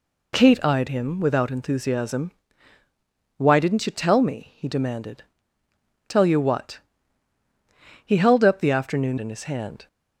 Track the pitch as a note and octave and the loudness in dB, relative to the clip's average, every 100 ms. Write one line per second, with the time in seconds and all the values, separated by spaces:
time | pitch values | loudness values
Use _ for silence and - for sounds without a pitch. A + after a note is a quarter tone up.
0 | _ _ _ - B3+ A#3+ D3+ C3 B2+ C3 | _ _ _ 4 4 4 2 0 -2 -4
1 | B2 F3+ D#3+ C3+ B2 B2+ B2+ C3+ C3 B2 | -6 -2 -2 0 -2 -6 -4 -4 -2 -4
2 | A#2+ B2+ E3 _ _ _ _ _ _ _ | -4 -6 -6 _ _ _ _ _ _ _
3 | _ _ _ _ C#3 D3 F3 G#3+ - - | _ _ _ _ 4 4 2 -2 -4 -4
4 | E3+ A3+ G#3+ B2 - _ C#3+ C#3 C3 A#2 | 0 2 2 -4 -18 _ -6 -4 -4 -6
5 | A2+ - _ _ _ _ _ _ _ _ | -12 -16 _ _ _ _ _ _ _ _
6 | _ G#3+ F#3 D#3 C3+ B2 - - _ _ | _ 0 2 2 0 -4 -8 -20 _ _
7 | _ _ _ _ _ _ _ _ - - | _ _ _ _ _ _ _ _ -20 -20
8 | _ G3 A3 B3 G#3 F#3+ D3+ C3+ C3 C#3+ | _ 2 4 6 4 2 0 0 -2 -4
9 | C3 B2+ A2 A2 - C3 G#2+ - - _ | -2 -4 -8 -10 -8 -8 -8 -12 -20 _
10 | _ _ | _ _